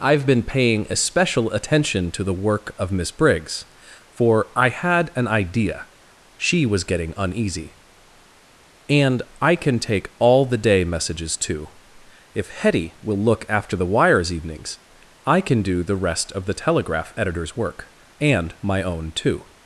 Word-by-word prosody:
"I've 145 +1 +3
been 135 -4 +4
paying 115 -5 +1
especial 175 - +2
attention 110 - +1
to 100 - -4
the 95 0 -2
work 105 +3 -2
of 100 -2 -4
Miss 90 -4 -2
Briggs, - - +1 0.4
for 115 -3 +2
I 125 0 +5
had 175 +5 +1
an 125 -1 0
idea 105 -2 -1 0.5
she 170 -4 +2
was 100 -6 0
getting 85 -4 -3
uneasy. 95 -4 -5 1.1
And 140 -3 +4 0.2
I 165 - +5
can 145 -8 0
take 105 -5 -2
all 130 +3 +6
the 125 -1 -1
day 100 -3 +4
messages, 85 -1 -3
too. 75 0 -4 0.6
If - - -5
Hetty 80 - 0
will 105 -2 -2
look 110 0 +2
after 105 0 -1
the 90 - -1
wires 90 -2 +4
evenings 80 -2 -9 0.4
I 170 - +4
can 135 - +1
do 90 -3 -1
the 100 +4 -2
rest 95 -4 -2
of - - -8
the - - -1
telegraph - - -1
editor's 85 -7 -4
work, - - -6 0.3
and 135 - +1
my 95 -1 0
own, 85 -4 -6
too." - - -2
105 Hz, 155 wpm, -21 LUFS, 90-125 Hz, 1.1 s, all